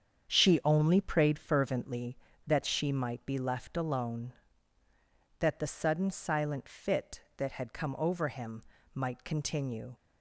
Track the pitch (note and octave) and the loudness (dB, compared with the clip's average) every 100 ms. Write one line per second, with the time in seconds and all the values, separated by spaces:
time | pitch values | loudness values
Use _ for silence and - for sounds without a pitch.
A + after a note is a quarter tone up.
0 | _ _ _ - G3 E3 D3 D3+ D3+ F#3 | _ _ _ 4 6 6 6 4 6 4
1 | - - D3+ D3 - D3 C3 B2+ - B2 | 4 4 4 2 0 0 2 -2 -4 -6
2 | B2 B2+ - _ - D3 - - D3 C#3 | -6 -10 -20 _ 0 0 0 -2 0 0
3 | B2 A#2+ - C3+ B2+ B2 - E3+ D#3+ C3+ | -2 -4 -4 -2 -2 -4 -4 -6 -2 -2
4 | A#2+ A#2 A#2+ - _ _ _ _ _ _ | -2 -6 -8 -14 _ _ _ _ _ _
5 | _ _ _ _ D#3+ - D3 - D#3+ D#3 | _ _ _ _ -2 0 -8 -2 -2 0
6 | G3 - - D3+ D3 C#3+ - - - D#3+ | -2 -4 -2 -2 0 -4 -8 -10 -2 -2
7 | - - _ - C#3 - A#2+ - D3 C3+ | -2 -18 _ -6 -6 -4 -8 -4 -6 -2
8 | E3 F3 D3+ C3 A2+ A2+ - _ _ C3+ | -2 0 -4 -4 -8 -10 -14 _ _ -6
9 | C3 - - D#3 - D3+ C3+ A2+ A#2 B2 | -4 -6 -4 -4 -2 -4 -4 -6 -8 -14
10 | _ _ | _ _